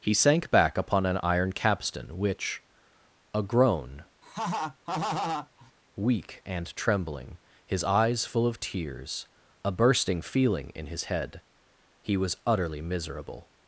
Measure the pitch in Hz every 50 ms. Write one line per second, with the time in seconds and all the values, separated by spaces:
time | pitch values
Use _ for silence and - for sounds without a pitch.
0 | - 107 107 - - 143 151 170 - - - 104 82 78 - - 92 - 104 98
1 | 95 92 92 - - 87 87 87 92 95 92 - - 110 104 - - - - 67
2 | 58 55 80 92 101 101 90 - - - - - _ _ _ _ _ _ _ _
3 | _ _ _ _ _ _ - 107 104 98 117 120 131 123 92 76 64 62 69 71
4 | - _ _ _ - - - 208 226 185 185 208 156 151 135 _ _ - 180 160
5 | 190 214 175 180 202 165 160 147 - _ _ _ - - _ _ _ _ _ -
6 | 101 120 123 92 76 - - - _ - 92 87 85 - - - - - 104 95
7 | 87 82 73 67 64 - - - _ _ _ _ _ - 98 90 - - 98 104
8 | 113 117 120 117 - - - 117 117 120 117 - - - - 95 82 71 65 62
9 | 64 - - - - _ _ _ _ _ _ _ - 101 95 90 117 127 131 -
10 | - - 92 87 - - - 131 131 120 98 73 67 - - - 82 76 82 80
11 | - - 95 82 71 - - - _ _ _ _ _ _ _ _ _ _ _ _
12 | _ - 101 95 95 90 - - _ 117 113 95 90 80 78 73 78 85 90 87
13 | 82 80 71 76 69 69 58 - - _ _ _ _